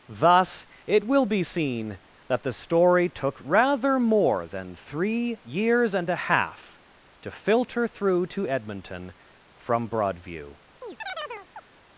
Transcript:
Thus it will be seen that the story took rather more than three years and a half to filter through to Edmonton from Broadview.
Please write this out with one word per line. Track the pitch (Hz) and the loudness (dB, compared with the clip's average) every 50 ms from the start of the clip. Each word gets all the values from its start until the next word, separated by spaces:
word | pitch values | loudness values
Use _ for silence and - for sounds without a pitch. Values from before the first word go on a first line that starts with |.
| _ | _
Thus | - 110 101 135 170 180 180 185 - - - - - - - - | -18 -2 4 6 8 8 8 6 4 -4 -12 -12 -14 -20 -14 -2
it | - 190 214 202 | 2 2 2 2
will | 220 277 277 262 | 4 2 2 4
be | 202 214 196 | 4 2 0
seen | 170 - - 175 156 135 123 117 110 107 101 - - - - - - | 0 0 -2 -2 -2 0 -2 -4 -4 -6 -8 -10 -14 -20 -20 -20 -4
that | - 131 120 - | -2 -2 -2 0
the | 135 117 | -4 -6
story | - - - 170 170 175 180 175 180 175 175 | -6 -4 0 2 4 6 6 6 4 2 0
took | - - - 139 - - 92 | -4 -4 -4 -4 -4 -6 -4
rather | 131 165 208 247 277 285 240 214 277 269 262 | 2 2 4 4 4 0 0 0 0 2 2
more | 240 226 220 214 180 135 107 92 85 | 2 2 4 4 4 2 2 0 -2
than | 82 95 95 95 92 90 | -6 -8 -8 -8 -8 -12
three | 82 - - 139 151 180 214 226 233 240 240 233 - - | -16 -16 -10 -6 -4 -4 -2 -2 -4 -4 -4 -6 -8 -12
years | 120 123 180 220 226 233 240 240 214 196 | -8 -4 -2 0 2 2 2 2 2 0
and | 190 170 165 | -2 -2 -2
a | 175 | -4
half | - - - 175 131 95 82 - - - - - - - - - - _ - - _ | -4 0 2 2 2 2 0 -6 -16 -20 -20 -20 -20 -20 -20 -20 -20 _ -20 -20 _
to | - 107 | -14 -14
filter | - - - - 214 247 247 - - 240 233 | -14 -6 0 2 2 2 2 0 -2 -4 -4
through | 220 - - 202 196 180 175 185 | -4 -4 -2 -2 0 0 0 -2
to | - - 196 202 | -4 -4 -6 -4
Edmonton | 156 135 131 110 107 101 98 90 - 95 90 90 92 - _ - - - - _ - | -2 -4 -4 -4 -8 -10 -10 -10 -12 -12 -12 -12 -14 -16 _ -20 -20 -20 -20 _ -20
from | - - - - 117 117 117 107 | -20 -16 -4 -2 -2 -2 -2 -2
Broadview. | 113 110 104 98 92 87 87 90 85 80 71 71 71 - - _ _ - 523 440 285 - 906 784 740 679 605 587 480 415 381 - _ 427 _ _ _ - _ _ - | -2 0 0 0 -2 -6 -12 -14 -12 -12 -14 -14 -18 -20 -20 _ _ -16 -16 -16 -14 -12 -12 -10 -10 -10 -10 -10 -12 -16 -16 -20 _ -20 _ _ _ -20 _ _ -20